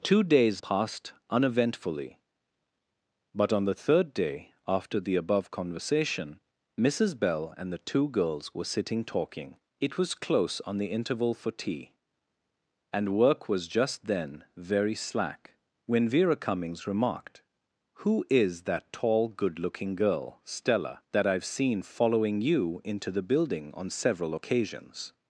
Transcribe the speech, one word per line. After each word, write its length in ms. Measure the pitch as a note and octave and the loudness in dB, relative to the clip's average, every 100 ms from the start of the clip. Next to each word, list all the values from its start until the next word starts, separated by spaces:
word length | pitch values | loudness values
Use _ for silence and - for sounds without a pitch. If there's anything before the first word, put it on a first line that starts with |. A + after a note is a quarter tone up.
Two 200 | - G#3 | 4 4
days 400 | F#3 C#3+ A#2 G2 | 6 6 6 2
passed 560 | - G2 G#2+ - - - _ | -2 0 0 -6 -16 -20 _
uneventfully, 880 | A#2+ C3+ A#2+ A#2 - F#2 D2+ C2 - _ _ _ _ _ _ _ _ _ _ _ | 2 4 2 0 -2 -6 -4 -8 -12 _ _ _ _ _ _ _ _ _ _ _
but 220 | G2+ G#2 | 0 2
on 100 | G#2+ | 4
the 160 | G2 F#2+ | 2 0
third 320 | - D#3+ E3+ | 4 4 4
day 400 | - D#2+ C#2+ - _ - | 0 -2 -2 -12 _ -2
after 320 | F#2+ - G#2+ | -2 0 -4
the 140 | F#2 | 0
above 360 | F#2 E2 G2+ F#2 | 0 2 0 0
conversation, 920 | - F2+ E2 - D3+ D3+ - D2+ D2+ _ _ _ - | -8 -6 -6 -2 0 0 -4 -8 -14 _ _ _ 0
Missus 380 | B2 - G#3+ | 0 4 0
Bell 400 | C3 G2 D#2 D#2+ - | 2 0 0 -4 -8
and 160 | F#2 | -8
the 100 | F2 | -8
two 260 | - C#3+ D3 | -2 0 0
girls 440 | A#2 E2+ D2 - | 0 0 -2 -8
were 160 | - E2+ | -8 -4
sitting 340 | - - A2+ | -4 -2 -4
talking, 540 | A2 G2 E2 - C#2 - _ _ | -2 -2 -4 -8 -12 -16 _ _
it 160 | C#3 - | -4 -2
was 160 | F3+ | -4
close 480 | - - C#3+ E2+ - - | -4 0 2 2 -4 -6
on 100 | G2+ | -4
the 160 | G2+ | -2
interval 400 | A2 A#2 A#2+ A#2+ | -4 -4 -2 0
for 180 | A#2 A2+ | -2 -6
tea, 440 | - - D#2 - _ _ _ _ _ _ _ _ _ _ | -6 -6 -6 -10 _ _ _ _ _ _ _ _ _ _
and 240 | G2+ G2+ G2+ | -2 0 4
work 320 | B2 D3+ - | 4 2 -2
was 180 | G2 E2+ | -2 0
just 380 | A2 C3+ - | 0 0 -4
then 400 | A#2 G2 D2+ D2+ - - | -4 -4 -4 -12 -18 -18
very 380 | F2 G2+ G#2 | 0 2 2
slack, 600 | G#2+ - A2+ E2+ - - _ _ _ - | -2 -4 -2 -4 -6 -20 _ _ _ 0
when 200 | A#2 A#2 | 2 4
Vera 300 | C#3 F#3 D3 | 2 2 0
Cummings 500 | - F#2 E2+ E2+ - | 0 -2 -4 -6 -4
remarked, 540 | G2+ A#2+ E2+ - - _ _ _ _ _ - | 0 0 -2 -12 -20 _ _ _ _ _ -4
"Who 220 | G#3 A3 - | 0 0 4
is 340 | C3+ G2 E2+ | 4 4 0
that 300 | F#2 E2+ _ | -4 -4 _
tall, 340 | - A#2 A2 A2+ | -4 2 2 0
good 300 | G2+ G2 D#2+ | 0 -2 0
looking 360 | F2+ - G2 | -6 -4 -6
girl, 460 | F#2 G#2 D#2+ B1 - | 0 2 0 -4 -14
Stella, 560 | - - - A2 C#2+ - _ | -14 -4 0 2 0 -10 _
that 140 | G#2 G2 | 0 2
I've 300 | F#2 - - | 0 -2 -2
seen 240 | C3+ G#2 | 0 0
following 640 | - - A#2 A2+ G#2+ G#2 | -6 0 2 4 2 0
you 400 | B2 E3 F2 F2 | 0 2 0 -4
into 260 | - G#2 - | -6 -6 -4
the 120 | F#2+ | -4
building 500 | F#2 C#3 D#3+ E2 D2+ | 0 0 2 -4 -6
on 160 | D#2 F#2 | -8 -8
several 460 | - B2+ F2+ D#2+ | -6 -6 -4 -4
occasions. 800 | D#2 - B2 G#2 - - - - _ | -4 -2 0 0 -6 -14 -16 -16 _